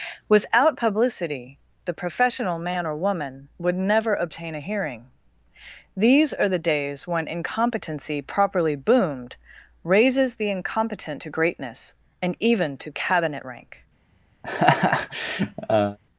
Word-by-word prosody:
Without 235 +7 +5
publicity, 180 - -1 0.3
the 175 - -3
professional 185 +2 -1
man 175 0 -3
or 155 - -3
woman 150 -6 -4
would 180 0 -1
never 210 +3 +2
obtain 165 -1 -6
a 150 - -7
hearing. 145 - -6 0.8
These 265 +9 +5
are - - +1
the 180 -3 -2
days 145 -2 0
when 165 -3 -2
incompetency 165 - -3
properly 175 -3 0
boomed 135 - +1 0.5
raises 250 +7 +4
the 215 -2 -2
incompetent 200 -5 -3
to 155 - -7
greatness 160 -7 -2 0.3
and 180 -1 -2
even 180 -12 +1
to 155 - -5
Cabinet 160 -4 0
rank. 125 -2 -16
175 Hz, 110 wpm, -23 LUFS, 150-215 Hz, 0.8 s, Without